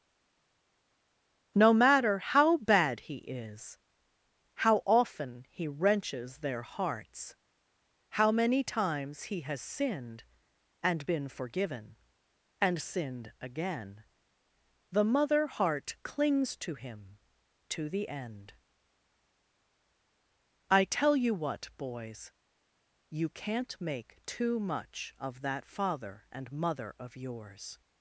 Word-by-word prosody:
No 220 +2 +10
matter 240 -3 +7
how 295 - +6
bad 195 - +4
he 145 -4 -8
is, 110 -4 -11 0.8
how 220 -2 +4
often 150 - +2
he 170 -5 -6
wrenches 145 - 0
their 135 -6 -4
hearts, - - -6 0.8
how 215 0 +6
many 240 +4 +3
times 150 - -3
he 190 -4 -3
has 145 -3 -6
sinned 140 - -5 0.6
and 165 -5 0
been 150 -4 -2
forgiven 125 - -6 0.6
and 180 -4 +3
sinned 130 - -6
again, 125 - -7 0.9
the 210 +1 +5
mother 295 +6 +3
heart 170 - -2
clings 280 -3 +1
to 165 - -6
him 105 -6 -14 0.5
to 155 -2 -4
the 200 +2 -3
end. 110 -8 -11 2.2
I 195 0 +7
tell 295 +8 +3
you 240 -3 +2
what, 150 -7 -5
boys, 120 -5 -10 0.8
you 160 +1 -2
can't 225 - -5
make 145 - -7
too 235 -1 -1
much 190 -8 -6
of 135 -1 -9
that 135 -1 -4
father 120 - -5
and 130 -1 -11
mother 155 -1 -4
of 125 0 -14
yours." 115 -6 -11
155 Hz, 105 wpm, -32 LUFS, -, 2.2 s, No